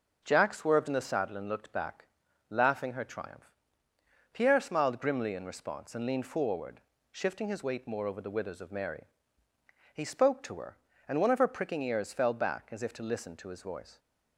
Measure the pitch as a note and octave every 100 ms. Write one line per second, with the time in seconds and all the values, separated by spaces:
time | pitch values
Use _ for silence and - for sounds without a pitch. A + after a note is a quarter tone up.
0 | _ _ - D3 G#3 - D#3+ D3+ D3 C3+
1 | - A2+ F#2+ G2+ G2+ G#2 - G2+ D#2+ -
2 | _ _ _ _ _ A2 B2+ C#3 C3 B2+
3 | A2+ - - - - _ _ _ _ _
4 | _ _ _ - B3 C#4 - E3+ C#3 A#2+
5 | C#3 C3+ A2 F#2+ F#2 - - D2+ - A#2
6 | A#2+ C3 B2+ E3 B2+ F2 C2+ A#1 _ _
7 | _ - F#3+ F#3+ G#3 G3+ C3+ B2+ - G#2+
8 | G#2 G2 G2+ G#2 G2 E2+ F2 G2+ F#2 D#2
9 | - _ _ _ _ _ _ _ _ -
10 | D3+ - C4+ C4+ - F2 A#1+ - _ _
11 | - C#3+ G#3 B3+ B3+ - F#3 D#3+ B2+ A2+
12 | G2 - B2 A#2 A2 B1+ - G#2+ A2+ -
13 | A2+ A#2 F2+ E2+ F#2+ F2+ G2 D#2+ - -
14 | _ _ _